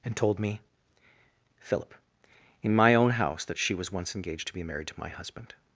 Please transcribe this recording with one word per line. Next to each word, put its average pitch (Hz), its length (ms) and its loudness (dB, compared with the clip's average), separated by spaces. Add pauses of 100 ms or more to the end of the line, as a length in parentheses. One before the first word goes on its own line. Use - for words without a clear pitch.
And 120 120 -4
told 104 220 2
me, 104 240 -4 (960)
Philip - 340 -4 (680)
in 107 120 2
my 113 200 8
own 120 160 6
house 90 340 -2
that - 140 -6
she - 160 0
was 90 160 -6
once 90 240 -6
engaged 87 320 -6
to - 60 -10
be 90 100 -6
married 78 240 -6
to - 120 -12
my 80 100 -8
husband." - 440 -14 (220)